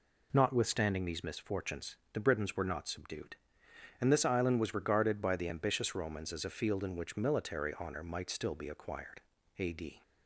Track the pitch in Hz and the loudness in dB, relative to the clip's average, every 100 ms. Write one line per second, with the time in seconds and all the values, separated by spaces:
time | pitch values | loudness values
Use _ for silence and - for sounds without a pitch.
0 | _ _ _ 139 131 123 110 - 107 95 | _ _ _ 6 6 4 2 4 2 2
1 | 90 82 82 - - 98 - 71 - - | -2 -4 -6 -8 -4 -4 -4 -8 -10 -16
2 | _ 110 107 117 98 - 92 82 - - | _ 2 4 4 0 0 -2 -2 -6 -12
3 | 71 78 76 - _ _ - - - - | -10 -12 -10 -18 _ _ -20 -20 -20 0
4 | 127 147 147 123 127 123 107 104 98 107 | 4 4 4 4 4 4 2 0 2 4
5 | 110 104 98 90 87 87 107 - 113 98 | 4 2 0 0 -2 -2 -2 -2 -2 -4
6 | 82 76 80 80 90 - 110 98 98 87 | -4 -6 -6 -6 -6 -2 0 0 -2 -4
7 | 85 - 120 143 - 78 76 76 85 71 | -4 -2 0 0 -2 -4 -4 -4 -8 -6
8 | 85 85 90 - 110 78 73 73 - 71 | -6 -6 -6 -4 -4 -4 -8 -8 -8 -8
9 | 73 - _ _ _ - 90 82 82 - | -10 -18 _ _ _ -4 -4 -2 -8 -10
10 | _ _ | _ _